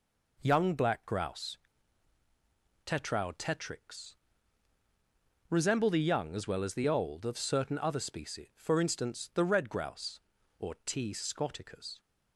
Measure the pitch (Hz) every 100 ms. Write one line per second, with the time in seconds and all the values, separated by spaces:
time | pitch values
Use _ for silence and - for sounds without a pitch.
0 | _ _ _ _ 135 147 185 139 120 107
1 | - 101 76 - - - _ _ _ _
2 | _ _ _ _ _ _ _ _ - 151
3 | - 113 90 - - 160 - 85 - -
4 | - - _ _ _ _ _ _ _ _
5 | _ _ _ _ _ 170 165 226 220 170
6 | 156 151 80 95 104 95 98 127 139 151
7 | 82 76 117 123 - 139 139 143 156 147
8 | - 82 73 - - _ - 160 170 -
9 | 123 113 - - 175 202 131 95 73 -
10 | - - _ _ _ _ 87 - - 143
11 | 113 - - - 147 - - - - -
12 | _ _ _